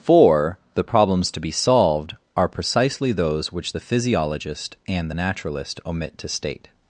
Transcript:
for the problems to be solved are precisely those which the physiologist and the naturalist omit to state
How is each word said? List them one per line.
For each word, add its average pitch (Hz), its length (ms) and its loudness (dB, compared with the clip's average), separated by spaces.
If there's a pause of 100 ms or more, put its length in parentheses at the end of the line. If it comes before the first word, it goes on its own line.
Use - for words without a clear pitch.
for 87 560 6 (160)
the 90 100 0
problems 95 500 2
to - 80 -10
be 78 120 -6
solved 82 640 2 (200)
are 90 120 2
precisely 127 640 -2
those 78 400 -2
which 85 220 -8
the 85 80 -6
physiologist 80 960 -2 (120)
and 87 220 -4
the 78 60 -8
naturalist 82 720 -6
omit 82 320 -8
to - 100 -14
state - 400 -10 (220)